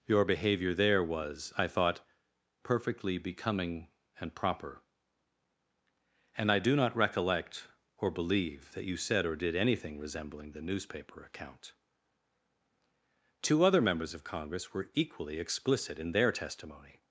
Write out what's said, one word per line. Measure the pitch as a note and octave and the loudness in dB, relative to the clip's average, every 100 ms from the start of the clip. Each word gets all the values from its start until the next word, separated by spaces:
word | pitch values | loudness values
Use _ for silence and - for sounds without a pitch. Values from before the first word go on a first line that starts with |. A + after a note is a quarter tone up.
| - | 4
Your | G#2+ | 4
behavior | G2 F2 G#2 G2 F#2 | 6 4 2 2 2
there | F2 G#2 G2+ | 4 4 4
was, | E2 D#2+ D2 D2 - - | 2 -2 -4 -8 -6 -2
I | F2+ | 0
thought, | - F2 F2 _ _ _ _ _ _ | 2 2 2 _ _ _ _ _ _
perfectly | - A#2+ A#2+ - G2 F2+ | -2 -2 0 -4 -2 -2
becoming | F#2 F2+ A2+ G2+ F2 E2 D#2+ _ _ - | -4 -4 -2 0 -2 -4 -10 _ _ -10
and | E2 | -10
proper. | - F#2+ F2 C#2+ C2 _ _ _ _ _ _ _ _ _ _ _ _ _ _ _ - | -2 -2 -2 -8 -14 _ _ _ _ _ _ _ _ _ _ _ _ _ _ _ -2
And | G#2+ | 2
I | G2+ | 4
do | G#2 | 4
not | C#3+ A#2+ | 4 2
recollect, | A#2 G#2 - F2+ F2 - - - _ _ _ | 2 2 2 0 0 -2 -14 -18 _ _ _
or | G2+ | -2
believe, | E2 E2+ G2+ E2+ C#2+ - | -2 0 0 0 -6 -12
that | - | -10
you | G2 F2 | -6 -6
said | - G#2+ | 0 0
or | E2+ | 0
did | D#2 E2+ | -2 -2
anything | E2+ A#2 A2+ E2+ D2 | 2 2 0 -4 -8
resembling | D2+ D#2 D2+ D2 D2+ | -8 -8 -8 -10 -12
the | D2+ | -10
newspaper | E2 F#2+ - D2+ C#2+ D2 | -4 -4 -6 -12 -12 -18
account." | - - D2+ B1+ - _ _ _ _ _ _ _ _ _ _ _ _ _ _ _ _ _ | -18 -14 -14 -14 -20 _ _ _ _ _ _ _ _ _ _ _ _ _ _ _ _ _
Two | - D3+ | 0 6
other | F#3 F#3 | 6 6
members | A2 E2 D#2+ | 4 2 -4
of | E2 | -8
Congress | - E2+ D2+ F2+ - | -8 -8 -6 -6 -6
were | F#2+ F#2+ | -6 -2
equally | - D#3+ - D2+ D#2 | -2 -2 -4 -6 -6
explicit | F2 - - C3+ - D#2+ | -4 -4 0 0 -2 -6
in | E2 | -2
their | F#2 A#2+ | 2 2
testimony. | - D#2 - D#2+ C#2+ D2 - _ | 0 -8 -10 -14 -16 -20 -20 _